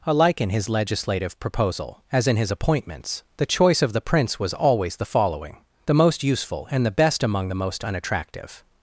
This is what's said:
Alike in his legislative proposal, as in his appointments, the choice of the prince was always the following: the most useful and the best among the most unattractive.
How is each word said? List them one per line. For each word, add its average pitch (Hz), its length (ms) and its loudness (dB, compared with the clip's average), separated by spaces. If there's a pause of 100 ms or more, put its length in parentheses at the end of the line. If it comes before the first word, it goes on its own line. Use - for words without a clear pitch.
Alike 160 360 4
in 104 80 0
his 101 180 -2
legislative 104 720 -2
proposal, 95 600 -4 (100)
as 127 160 2
in 123 80 2
his 107 160 0
appointments, - 720 -4 (140)
the 143 80 0
choice 180 360 2
of 120 120 0
the 110 80 0
prince - 380 0
was 95 140 -2
always 113 420 2
the - 100 -6
following: 80 520 -2 (280)
the 151 80 2
most 160 300 4
useful 131 480 -2
and 131 140 0
the 110 60 0
best 156 320 2
among 98 260 -2
the 95 80 -4
most 95 280 -4
unattractive. 90 800 -8 (200)